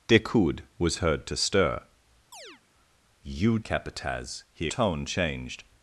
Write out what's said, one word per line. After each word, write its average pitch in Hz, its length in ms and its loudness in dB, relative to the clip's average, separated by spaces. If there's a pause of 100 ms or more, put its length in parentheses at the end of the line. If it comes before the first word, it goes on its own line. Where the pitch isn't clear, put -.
Decoud 101 560 4 (160)
was 85 180 2
heard 78 300 0
to - 100 -6
stir. 80 460 0 (1400)
"You 92 420 0
Capataz!" 65 880 -6
he - 160 -4
tone 80 360 0
changed. 65 600 -4 (200)